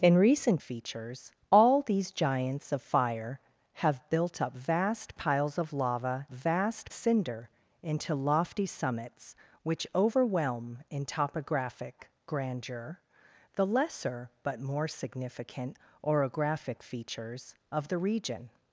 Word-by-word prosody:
In 175 -1 +10
recent 225 - +7
features 115 0 -9 0.2
all 240 +8 +10
these 195 -6 0
giants 135 -4 -1
of 140 - +1
fire 120 0 0 0.4
have 145 -5 +1
built 170 +1 0
up 125 - -1
vast 185 - -1
piles 145 +1 +1
of 165 -2 -1
lava 130 0 -1
vast 185 - -1
cinder 145 - 0 0.3
into 155 -1 -2
lofty 155 +7 +1
summits, 120 -6 -5 0.3
which 160 0 -1
overwhelm 160 - +2
in 140 -1 -3
topographic 145 -2 -3 0.2
grandeur 130 - -5 0.6
the 195 - +4
lesser 195 - -1
but 135 -4 -3
more 140 +4 -2
significant 125 -2 -7 0.3
orographic 150 -2 0
features 120 0 -9 0.2
of 150 -1 -2
the 180 - 0
region. 170 - -2
145 Hz, 110 wpm, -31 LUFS, 125-175 Hz, 0.6 s, In